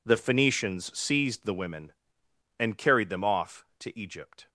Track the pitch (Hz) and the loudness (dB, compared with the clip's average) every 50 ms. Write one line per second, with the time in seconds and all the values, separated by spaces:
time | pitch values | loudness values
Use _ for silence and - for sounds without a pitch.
0 | _ 117 117 110 - - 127 127 139 131 - - 113 101 92 90 85 - - - | _ 4 4 4 4 2 4 4 4 4 2 0 -2 -2 -4 -4 -8 -8 -8 -8
1 | - - 143 143 139 131 113 - _ 107 95 90 92 87 80 78 78 76 _ _ | -2 0 0 0 0 -2 -4 -4 _ -4 -4 -4 -4 -6 -6 -10 -14 -16 _ _
2 | _ _ _ _ _ _ _ _ _ _ _ - 120 113 101 - - 143 135 120 | _ _ _ _ _ _ _ _ _ _ _ -2 -2 -2 -2 0 4 4 4 4
3 | 107 87 95 92 101 104 101 90 85 - - - - _ _ _ - 120 - 117 | 4 -2 -4 -2 0 0 0 0 -2 -6 -10 -20 -20 _ _ _ -14 -12 -10 -10
4 | 101 90 - 82 71 _ - - - _ | -12 -12 -12 -16 -16 _ -20 -20 -20 _